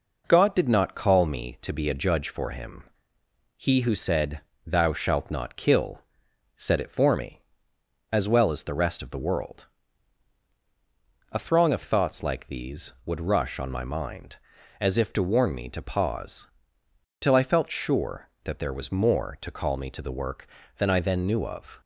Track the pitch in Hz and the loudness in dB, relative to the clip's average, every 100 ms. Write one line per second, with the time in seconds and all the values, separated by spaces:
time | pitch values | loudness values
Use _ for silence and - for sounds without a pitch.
0 | _ _ _ 170 202 190 139 107 90 - | _ _ _ 6 6 2 4 4 2 0
1 | 104 95 82 65 60 58 - 78 73 69 | 4 6 4 -2 -8 -8 -8 -2 -2 0
2 | 92 82 73 - 60 57 110 - - _ | 0 0 -2 -6 -6 -6 -12 -14 -20 _
3 | _ _ _ _ _ _ - 131 120 107 | _ _ _ _ _ _ 0 2 2 0
4 | - 82 73 71 _ _ - 85 82 73 | 2 2 0 -4 _ _ -2 2 2 0
5 | - 73 - 73 60 - - 123 53 50 | 0 0 -2 -6 -6 -4 2 2 0 -10
6 | _ _ _ _ _ _ - 80 - - | _ _ _ _ _ _ 0 0 0 2
7 | 139 90 53 - _ _ _ _ _ _ | 2 2 -4 -14 _ _ _ _ _ _
8 | _ 110 101 117 101 73 - 73 85 - | _ 0 4 4 4 0 -4 0 0 0
9 | 65 67 76 87 - - - _ _ _ | -6 -4 -2 -2 -4 -14 -20 _ _ _
10 | _ _ _ _ _ _ _ _ _ _ | _ _ _ _ _ _ _ _ _ _
11 | _ _ _ - - 165 170 107 - 104 | _ _ _ -10 0 4 4 2 0 0
12 | 87 - 76 65 - 65 64 76 - - | 2 -2 -4 -4 -8 -10 -8 -6 -6 -6
13 | - 80 82 101 64 - 65 64 64 76 | -6 -4 0 0 0 -6 -6 -6 -4 -4
14 | 71 95 - - _ _ - _ 101 101 | -6 -10 -16 -20 _ _ -20 _ 0 2
15 | 107 - 92 113 117 65 60 - - - | 0 0 2 2 0 -2 -8 -10 -6 -2
16 | 82 53 50 - - _ _ _ _ _ | -2 -4 -8 -8 -10 _ _ _ _ _
17 | _ _ 147 131 135 190 - - - 123 | _ _ 4 4 4 0 0 -6 0 0
18 | 60 - - _ - 76 71 67 67 95 | 0 -8 -16 _ -8 -4 -6 -6 -4 0
19 | 113 80 50 - - - 78 67 67 - | 2 2 -2 -10 -12 -4 -4 -2 -6 -8
20 | 65 65 65 67 - - - - 98 92 | -8 -6 -6 -8 -18 -20 -20 -2 0 2
21 | 90 92 92 113 58 90 - - | 0 0 0 -2 -4 -8 -16 -20